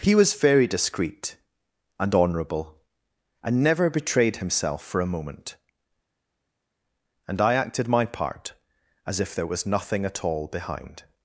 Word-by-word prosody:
He 205 +2 +5
was 205 -1 +7
very 140 -9 +6
discreet - - -2 0.6
and 100 +2 0
honourable, 80 -3 0 0.6
and 120 +2 +1
never 160 +4 +4
betrayed 130 -8 +1
himself 95 -4 -1
for 95 - -3
a 90 0 -1
moment, 75 -5 -9 1.7
and 95 +2 -6
I 110 +3 +5
acted 130 -1 -1
my 120 -1 +3
part 120 - -7 0.5
as - - -3
if - - -4
there - - -3
was 90 +3 -4
nothing 100 0 -2
at 95 - -6
all 80 -2 -2
behind. - - -9
105 Hz, 140 wpm, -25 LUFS, 90-130 Hz, 1.7 s, was